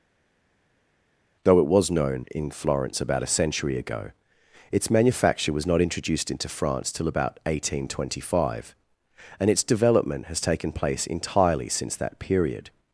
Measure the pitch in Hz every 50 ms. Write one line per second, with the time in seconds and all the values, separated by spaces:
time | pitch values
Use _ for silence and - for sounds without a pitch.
0 | _ _ _ _ _ _ _ _ _ _ _ _ _ _ _ _ _ _ _ _
1 | _ _ _ _ _ _ _ _ _ 95 92 90 76 73 90 101 90 - 87 80
2 | 73 69 65 64 62 - - 76 76 71 - - - 78 71 69 65 - - -
3 | 71 64 67 65 62 - - - 85 76 71 - - 71 65 64 62 - 58 55
4 | 50 58 - _ _ _ _ _ _ _ _ - - _ - 101 - - 113 110
5 | 117 127 123 - - 87 - - - - 73 76 76 87 85 82 90 85 - -
6 | - - 80 76 - - 69 - - - - - 80 73 67 64 - - - -
7 | 82 80 - 76 67 58 - - _ 80 78 73 - - 78 71 67 65 - -
8 | 71 65 - - - - - 87 80 64 57 58 - - _ _ _ _ _ _
9 | _ _ _ - - - - _ 98 104 101 - - - 123 98 117 120 117 107
10 | - 71 73 67 - 82 82 - - 90 82 - - 80 - - - 73 67 65
11 | - - 82 85 - - - 101 92 87 80 67 60 57 - - 67 58 - -
12 | - - - _ - - 92 92 85 69 58 50 - - _ _ _ _